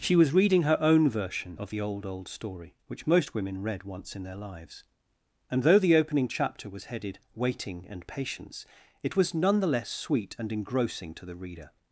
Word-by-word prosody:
She 180 Hz, -, +3 dB
was 165 Hz, -4 st, +6 dB
reading 185 Hz, -1 st, +6 dB
her 155 Hz, +1 st, +3 dB
own 155 Hz, -1 st, +6 dB
version 95 Hz, -, -5 dB
of 105 Hz, -, -9 dB
the 105 Hz, -, -5 dB
old, 100 Hz, -1 st, -5 dB
old 95 Hz, -1 st, -8 dB
story, 95 Hz, -6 st, -10 dB
which -, -, -11 dB
most 165 Hz, -4 st, +4 dB
women 95 Hz, -2 st, -5 dB
read 105 Hz, -4 st, -4 dB
once 95 Hz, 0 st, -11 dB
in 95 Hz, -, -8 dB
their 95 Hz, 0 st, -10 dB
lives; 95 Hz, -5 st, -13 dB, 0.7 s
and 130 Hz, 0 st, 0 dB
though 185 Hz, +7 st, +8 dB
the 175 Hz, -4 st, +6 dB
opening 150 Hz, -5 st, +3 dB
chapter 105 Hz, -, -4 dB
was 100 Hz, 0 st, -12 dB
headed 105 Hz, -5 st, -8 dB, 0.2 s
"Waiting 110 Hz, -7 st, -4 dB
and 90 Hz, -4 st, -12 dB
Patience," 135 Hz, -2 st, -8 dB, 0.4 s
it -, -, -4 dB
was 185 Hz, -2 st, +3 dB
none 190 Hz, +6 st, +3 dB
the 195 Hz, -, +1 dB
less 125 Hz, -8 st, -1 dB
sweet 120 Hz, -10 st, -3 dB
and 110 Hz, -1 st, -6 dB
engrossing 105 Hz, -6 st, -3 dB
to 90 Hz, -, -14 dB
the 90 Hz, -, -10 dB
reader. 85 Hz, -4 st, -13 dB
110 Hz, 200 wpm, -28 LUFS, 95-155 Hz, 0.7 s, though